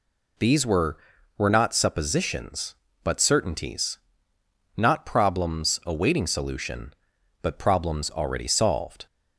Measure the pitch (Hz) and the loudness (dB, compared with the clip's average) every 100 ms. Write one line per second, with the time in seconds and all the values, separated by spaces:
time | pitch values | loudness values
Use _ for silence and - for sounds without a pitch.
0 | _ _ _ _ 110 151 127 95 80 - | _ _ _ _ 2 2 2 2 2 -4
1 | _ _ _ - 101 110 113 - 98 - | _ _ _ 0 4 4 4 2 0 0
2 | 76 156 - - - - - - _ _ | -2 -2 -2 -6 -10 -12 -12 -14 _ _
3 | 90 80 - 143 95 78 64 - - - | -4 0 4 4 2 -6 -8 -6 -6 -6
4 | _ _ _ _ _ _ _ - 117 151 | _ _ _ _ _ _ _ 0 2 2
5 | - 120 101 90 85 80 80 - - 78 | 0 2 2 2 -2 -2 -2 -4 -4 0
6 | 104 175 80 - 69 65 - 62 57 _ | 2 2 -2 -2 -4 -6 -8 -10 -12 _
7 | _ _ _ _ 85 - - 92 85 76 | _ _ _ _ -6 0 2 2 0 -4
8 | - - 71 64 58 - 110 64 - - | -6 -4 -4 -4 -2 0 2 0 -6 -14
9 | - _ _ | -20 _ _